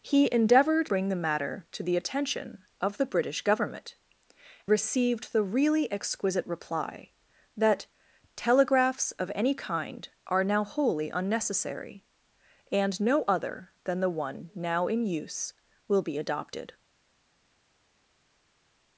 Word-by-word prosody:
He 280 -1 +4
endeavored 265 +8 +6
bring 195 -4 0
the 190 - 0
matter 160 +2 -2
to - - -7
the 175 0 +1
attention 275 -3 -3 0.2
of 200 +2 -1
the 275 - +1
British 270 - -1
government, - - 0 0.7
received 230 +2 +1
the 220 -2 +4
really 285 +7 +2
exquisite 195 -2 -2
reply 165 -2 -6 0.5
that 220 -1 +3 0.5
"telegraphs 260 +1 +4
of 185 +2 -5
any 255 +7 +2
kind 165 - -5 0.2
are 190 +1 +2
now 205 +2 +2
wholly 205 - -1
unnecessary, 200 +1 -2 0.7
and 195 -1 0
no 255 +8 +3
other - - -2
than 180 -1 -2
the 185 -1 +2
one 155 0 -6
now 170 -1 -1
in 230 +1 0
use 165 -6 -4 0.3
will 200 -2 +3
be 145 - -5
adopted." 155 - -6
205 Hz, 120 wpm, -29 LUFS, 180-255 Hz, 0.7 s, endeavored